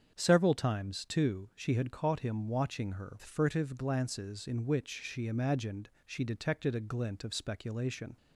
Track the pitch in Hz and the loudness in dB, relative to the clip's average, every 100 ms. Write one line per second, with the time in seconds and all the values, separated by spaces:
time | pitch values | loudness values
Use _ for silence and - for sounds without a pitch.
0 | _ - - 175 180 147 127 104 98 - | _ -2 6 8 8 4 2 0 -2 -6
1 | - 160 143 95 98 - - 120 127 - | -2 2 2 0 -8 -6 0 2 2 0
2 | 156 156 120 110 107 120 139 - 107 95 | 0 0 -2 -2 0 0 0 -2 -4 -4
3 | 98 98 - - 151 160 143 127 131 131 | -8 -12 -8 2 4 4 -2 -2 0 0
4 | 127 - 98 104 127 120 117 147 - - | 0 -4 -6 -8 -4 -2 2 0 0 -10
5 | - 131 113 113 131 143 107 98 107 _ | -8 -4 -2 0 2 0 0 -6 -10 _
6 | - - 117 110 - 156 147 117 110 123 | -12 -4 -2 0 -2 0 0 -2 -4 -2
7 | 117 98 113 - - 104 117 113 127 - | -2 -4 -6 -6 -6 -6 -6 -2 -2 -4
8 | 117 120 _ | -10 -12 _